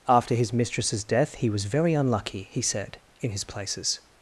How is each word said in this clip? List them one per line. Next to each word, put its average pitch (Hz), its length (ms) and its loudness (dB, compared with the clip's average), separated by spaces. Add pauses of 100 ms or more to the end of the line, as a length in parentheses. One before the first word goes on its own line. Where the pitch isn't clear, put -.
After 123 280 6
his 117 160 0
mistress's 117 520 0
death 123 320 0
he 123 140 0
was 101 160 -2
very 156 280 2
unlucky, 113 560 0
he 127 120 -4
said, - 360 -4 (220)
in 117 120 -2
his 98 120 -6
places. - 560 -6 (220)